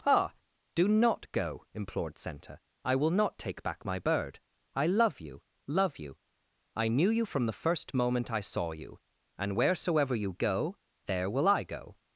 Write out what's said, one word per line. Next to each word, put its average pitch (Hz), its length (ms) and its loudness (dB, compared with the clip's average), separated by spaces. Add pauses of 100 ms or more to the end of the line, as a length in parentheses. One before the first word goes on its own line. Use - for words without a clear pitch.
"Ah, 180 280 4 (400)
do 175 140 4
not 214 440 2
go!" 82 420 -2
implored 92 440 -4
Senta. - 420 -10 (240)
"I 131 120 0
will 147 160 2
not 202 260 0
take - 240 -8
back - 240 -6
my 92 140 -2
bird. 92 400 -2 (340)
I 143 140 0
love 202 320 2
you, 71 240 -12 (240)
love 185 320 -2
you! 71 180 -10 (580)
I 113 120 0
knew 131 220 4
you 226 160 2
from 131 200 -2
the 113 80 0
first - 400 -2
moment 123 380 0
I 110 80 0
saw 90 320 -4
you, 78 280 -10 (380)
and 101 180 -2
wheresoever 147 600 2
you 101 180 -2
go, 117 440 -2 (280)
there 92 240 0
will 135 180 0
I 180 160 2
go!" - 340 -10 (180)